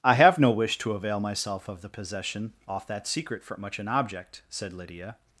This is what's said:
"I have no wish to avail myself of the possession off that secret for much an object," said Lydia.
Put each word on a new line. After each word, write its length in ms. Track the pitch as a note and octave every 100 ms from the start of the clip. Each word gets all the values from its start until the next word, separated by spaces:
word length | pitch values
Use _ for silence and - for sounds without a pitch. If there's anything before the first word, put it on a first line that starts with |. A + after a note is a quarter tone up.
"I 120 | C3
have 240 | A#2+ E3+ E3+
no 100 | C3
wish 280 | A2 A2 -
to 140 | A2+
avail 260 | G#2 G#2+ G#2
myself 500 | G#2 G2+ G#2 G2 -
of 120 | F#2
the 80 | G2
possession 640 | - F#2 G2+ F#2 G#2 A2 _ -
off 200 | F#2+ -
that 200 | G#2 -
secret 360 | D#3 D#3+ G#2+
for 140 | - G2+
much 200 | G2+ -
an 100 | G#2
object," 540 | C3 A#2+ F#2 - - _
said 240 | - G2
Lydia. 420 | F2+ F2 F2 F#2+ A#2 _ _